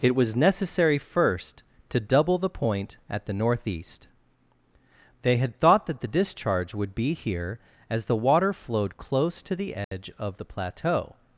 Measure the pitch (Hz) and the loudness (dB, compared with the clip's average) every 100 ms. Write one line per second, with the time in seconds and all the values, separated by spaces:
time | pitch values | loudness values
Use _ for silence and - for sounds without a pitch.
0 | 127 127 117 110 165 - 190 - 165 143 | 4 4 2 4 4 2 -2 2 2 2
1 | - 170 143 90 - - _ _ _ 123 | -2 2 2 2 -6 -12 _ _ _ -4
2 | 104 135 151 180 185 - 123 101 95 - | 2 2 4 0 0 -2 -2 -2 -4 -12
3 | - 104 - 98 113 120 - 85 - - | -8 -8 -4 -2 0 0 -2 -6 -8 -16
4 | - _ _ _ _ _ _ _ _ _ | -18 _ _ _ _ _ _ _ _ _
5 | _ _ 123 123 127 - 160 208 - 139 | _ _ 0 2 0 2 4 4 2 -8
6 | 113 143 196 - 110 92 87 104 101 104 | -2 -2 -2 -2 -2 0 -2 -4 -4 -2
7 | 127 170 120 87 87 113 _ _ _ 113 | -2 -2 -4 -4 -4 -8 _ _ _ -4
8 | - 113 123 160 196 - - 113 98 - | 0 0 4 4 2 -4 -4 -2 -2 -4
9 | - 131 165 - - 180 196 - 101 95 | -4 0 0 -4 -6 -6 -6 -8 -8 -10
10 | - - 107 92 - - 92 - 165 147 | -12 -8 -8 -8 -12 -8 -8 -4 -2 -2
11 | - - _ | -4 -16 _